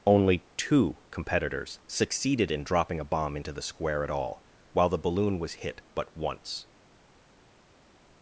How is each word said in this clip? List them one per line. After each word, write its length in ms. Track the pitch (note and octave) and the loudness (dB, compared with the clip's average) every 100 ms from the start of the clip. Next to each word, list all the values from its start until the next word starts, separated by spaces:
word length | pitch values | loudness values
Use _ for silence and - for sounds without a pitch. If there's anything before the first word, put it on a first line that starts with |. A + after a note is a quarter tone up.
| - | 8
Only 400 | G2+ F#2+ F#2 - - | 6 6 2 -2 -10
two 400 | - D3 F2 - _ | 2 2 2 -2 _
competitors 640 | - - F2 D2 C#2 - - | -10 -2 -2 -2 -6 -8 -16
succeeded 640 | - - G#2+ - C3+ C3+ F2+ | -12 -4 -2 -2 -2 0 0
in 140 | D2+ | -2
dropping 360 | D2 F2 E2 E2 | 0 0 0 -4
a 60 | |
bomb 320 | D2 D#2+ D2 D2 | -2 -2 -2 -6
into 140 | D2+ | -8
the 100 | C#2+ | -10
square 420 | - - D#2+ D2 | -12 -6 -4 -2
at 60 | D2 | -2
all, 340 | C#2+ B1+ - _ _ _ | -4 -4 -8 _ _ _
while 160 | F2+ F2 | 2 2
the 80 | E2+ | 2
balloon 400 | F2 F2+ G#2 F#2 | 0 0 0 0
was 240 | E2 - | -4 -6
hit 220 | F2 - _ | -10 -10 _
but 160 | - - | -8 -8
once. 520 | D#2+ D2 B1 - - - _ _ _ _ _ _ _ _ _ _ _ _ _ _ _ | -6 -6 -6 -12 -14 -14 _ _ _ _ _ _ _ _ _ _ _ _ _ _ _